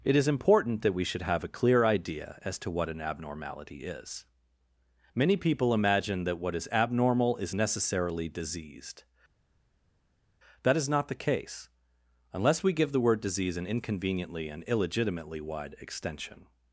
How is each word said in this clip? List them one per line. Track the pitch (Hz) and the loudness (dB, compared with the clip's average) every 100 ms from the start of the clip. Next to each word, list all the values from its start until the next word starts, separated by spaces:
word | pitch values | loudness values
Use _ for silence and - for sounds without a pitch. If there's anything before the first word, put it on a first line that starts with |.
It | - | 4
is | 143 139 | 4 4
important | 143 - 208 117 110 | 2 6 4 4 0
that | 107 | 0
we | 90 | 2
should | 92 - | -2 -2
have | 90 85 | 0 0
a | - - | -2 0
clear | 120 123 | 4 6
idea | 113 104 90 76 78 - | 6 2 0 -8 -10 -8
as | 98 - | -8 -6
to | - | -4
what | 85 80 | -2 -2
an | 80 | -4
abnormality | 78 71 76 73 73 67 76 71 | -6 -6 -8 -8 -8 -10 -12 -10
is. | 76 73 - - - _ _ _ _ _ _ _ _ | -10 -10 -12 -14 -16 _ _ _ _ _ _ _ _
Many | 117 156 | 0 2
people | 196 170 147 123 | 4 2 2 4
imagine | 110 104 101 98 92 | 4 4 4 2 -2
that | 90 87 | -2 -2
what | 87 | -2
is | 85 - | -2 -2
abnormal | 113 120 120 123 123 120 120 | 0 2 4 4 4 2 0
is | 95 | -2
necessarily | 98 107 - - 95 87 85 82 | 0 0 -2 -2 0 0 -2 -4
diseased. | 85 80 85 78 71 - - _ _ _ _ _ _ _ _ _ _ _ _ _ _ - - | -6 -8 -8 -12 -16 -18 -18 _ _ _ _ _ _ _ _ _ _ _ _ _ _ -20 -2
That | 123 151 | 2 2
is | 139 | 2
not | 147 143 | 0 0
the | |
case, | 127 - 110 - - - _ _ _ _ _ _ | -4 0 0 -2 -16 -18 _ _ _ _ _ _
unless | 92 117 165 | 0 2 2
we | 190 | 0
give | 160 147 | 2 2
the | 139 | 4
word | 117 113 | 4 2
disease | 104 90 92 87 | 0 0 -2 -2
an | |
inconveniently | 90 117 - 98 95 92 87 82 78 | -2 -4 -2 -2 0 -2 -4 -6 -8
and | 85 | -8
illegitimately | 98 117 90 113 110 85 78 80 | -2 0 2 0 0 -2 -6 -8
wide | 76 78 73 - | -6 -6 -8 -12
extension. | - - 90 76 - - - _ _ | -14 -8 -8 -8 -14 -16 -20 _ _